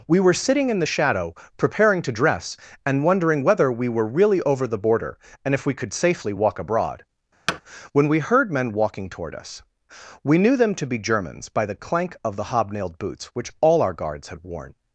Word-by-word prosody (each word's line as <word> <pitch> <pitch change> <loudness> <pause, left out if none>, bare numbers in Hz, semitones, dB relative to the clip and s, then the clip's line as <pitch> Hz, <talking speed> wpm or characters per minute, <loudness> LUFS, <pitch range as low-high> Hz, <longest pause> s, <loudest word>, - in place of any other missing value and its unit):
We 165 +4 +5
were 185 -2 +6
sitting 265 - +1
in 210 - 0
the 155 - 0
shadow 90 - 0 0.2
preparing 205 -4 +3
to 135 - -4
dress - - 0 0.3
and 140 0 +1
wondering 165 -5 +2
whether 140 -7 +4
we 125 +1 -3
were 115 -1 0
really 185 - +3
over 135 -2 0
the 115 -1 -4
border 110 +2 0 0.3
and 135 +1 0
if 125 - -3
we 140 - 0
could 100 -6 -8
safely 175 -12 0
walk 105 0 0
abroad, - - -3 0.9
when 145 +1 +4
we 155 +1 +3
heard 230 - +2
men 130 -4 -1
walking 105 -2 -2
toward - - -10
us. - - -14 0.6
We 155 +5 +4
knew 230 +8 +5
them 235 -6 +3
to 150 - -5
be 125 -3 -3
Germans 105 - -3
by 110 - -1
the 105 -1 -6
clank 170 - -3
of 110 -3 -4
the 105 - -7
hobnailed 100 -7 -3
boots - - -10
which 120 - -7
all 160 +1 +5
our 95 - 0
guards 75 -2 -8
had - - -15
worn. - - -13
135 Hz, 205 wpm, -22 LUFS, 110-175 Hz, 0.9 s, were